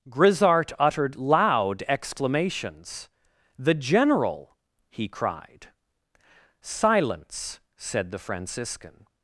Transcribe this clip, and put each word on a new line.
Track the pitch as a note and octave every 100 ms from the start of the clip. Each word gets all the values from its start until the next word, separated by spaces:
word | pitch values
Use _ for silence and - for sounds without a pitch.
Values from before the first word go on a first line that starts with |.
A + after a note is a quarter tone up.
| C3+
Grisart | A#2+ G3 F3+ G3 E3 D#3+ -
uttered | D3 D#3 C#3
loud | C3+ C3 D#3 G#3 B2 G2 G2 -
exclamations. | C#3 - - C3+ C#3+ F#3 - G2+ D2+ - - - _ _ _ _ -
"The | C3
general!" | D#3 B2+ G3 C#4+ B3+ G#2+ D2+ C#2 _ _ _ _
he | - G#2+
cried. | - G#2+ D#2+ - - - _ _ _ _ _ _ _ _ _
"Silence," | - - A3 A3 C3+ E2+ - - - - _ _
said | - A2+ F2+
the | F#2+
Franciscan. | - F#2 F#2 - A#2+ - E2 _ _ _